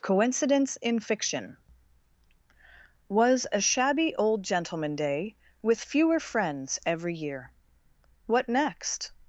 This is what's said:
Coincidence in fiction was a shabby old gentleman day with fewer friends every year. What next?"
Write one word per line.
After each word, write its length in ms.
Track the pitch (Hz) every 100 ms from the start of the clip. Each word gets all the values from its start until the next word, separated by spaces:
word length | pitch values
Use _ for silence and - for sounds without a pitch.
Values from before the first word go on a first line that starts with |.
Coincidence 760 | - 190 233 254 277 277 269 -
in 180 | 233 233
fiction 580 | - 214 - 139 87 - _ - _ _ _ _ _ _ _ _ - - - _ _
was 380 | 202 240 254 -
a 100 | 208
shabby 540 | - - 262 294 320
old 260 | - 214 220
gentleman 520 | 185 185 165 165 151
day 400 | 147 151 143 208 _ _ _
with 180 | 220 226
fewer 400 | - 277 320 330
friends 600 | - 233 175 143 135 - 170
every 260 | 165 175
year. 380 | 165 151 135 120 _ _ _ _ _ _ _ -
What 220 | 233 247
next?" 640 | 247 294 - - - - -